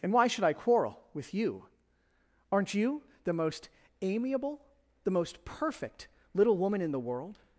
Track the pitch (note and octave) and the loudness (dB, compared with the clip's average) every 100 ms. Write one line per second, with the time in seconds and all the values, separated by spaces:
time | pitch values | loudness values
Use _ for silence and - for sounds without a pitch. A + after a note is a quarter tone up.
0 | F3+ A#3 A#3+ - F3+ D3+ - A#3 A#2 - | 4 4 4 4 0 2 2 4 2 -4
1 | _ D3+ - F#3+ G#3 F#2+ - _ _ _ | _ -12 -6 -2 -2 -4 -14 _ _ _
2 | _ _ _ _ _ G3 G3 G3+ A#3 D4 | _ _ _ _ _ 0 0 0 0 -2
3 | - _ - E3 D#3+ - - _ _ _ | -10 _ -4 0 -2 -4 -16 _ _ _
4 | F#3+ G#3+ B3+ C4+ C#4 D4 _ _ _ _ | -4 -2 -2 -2 -4 -8 _ _ _ _
5 | - F#3+ B3 - - - D#4 - A#2+ - | -2 0 -2 -8 -18 -6 -6 -4 -12 -12
6 | - _ _ F3+ A3 F#3+ F#3+ G3+ E3 C3+ | -20 _ _ 2 4 4 2 0 -2 -2
7 | A#2+ B2 E3+ G#3+ _ | -4 -6 -8 -16 _